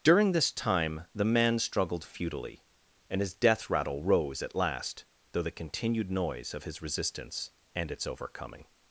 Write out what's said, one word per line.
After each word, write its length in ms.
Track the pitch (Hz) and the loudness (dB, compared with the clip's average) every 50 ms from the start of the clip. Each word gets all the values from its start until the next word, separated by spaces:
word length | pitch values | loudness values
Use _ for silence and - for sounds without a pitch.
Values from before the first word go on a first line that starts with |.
| _ | _
During 280 | 156 170 202 214 196 | 8 8 8 6 4
this 200 | 175 165 - - | 4 2 2 0
time 540 | - - - 120 95 87 80 78 78 80 85 _ _ | -2 -2 0 2 2 4 2 0 -2 -4 -8 _ _
the 120 | 101 101 | 0 2
man 340 | 110 117 117 117 117 117 113 | 2 4 4 4 4 2 0
struggled 440 | - - - 107 95 85 90 85 85 | -2 -2 0 0 0 0 -2 -6 -6
futilely, 600 | - - - 90 82 78 69 60 57 57 - _ _ _ _ _ _ _ _ _ | -12 -8 -4 -4 -4 -4 -6 -8 -8 -12 -14 _ _ _ _ _ _ _ _ _
and 140 | _ 95 98 | _ -2 -2
his 140 | 101 95 - | -2 -2 -2
death 340 | _ - 113 113 - - - | _ 4 4 4 4 0 -2
rattle 320 | 90 76 76 73 69 71 | 0 0 0 -2 -4 -2
rose 400 | 80 92 98 87 76 69 67 - | 4 4 4 4 4 0 -4 -6
at 140 | 71 - - | -8 -4 -2
last 500 | 92 92 82 65 62 - - - - - _ _ _ _ _ | 0 0 0 -2 -4 -8 -8 -10 -10 -18 _ _ _ _ _
though 120 | - 90 82 | -4 -2 -2
the 80 | 82 | -2
continued 580 | - - 82 78 - - - 113 117 113 104 92 | -6 -6 -10 -8 -8 -4 -2 -2 0 0 -2 -2
noise 460 | 95 95 90 78 65 60 62 - - | 0 0 0 -2 -4 -6 -8 -8 -10
of 80 | 76 - | -8 -8
his 180 | 90 78 - | -8 -10 -8
resistance 720 | - 78 - - 82 - - - 62 62 - - - - _ _ _ _ _ | -6 -4 -4 -2 -2 -4 -4 -6 -12 -8 -8 -8 -8 -10 _ _ _ _ _
and 160 | 87 87 76 | -6 -4 -4
its 160 | 71 - - | -6 -6 -6
overcoming. 580 | - 65 - 65 - _ - 67 58 57 64 - _ _ _ _ _ | -6 -6 -6 -10 -10 _ -10 -10 -10 -12 -16 -18 _ _ _ _ _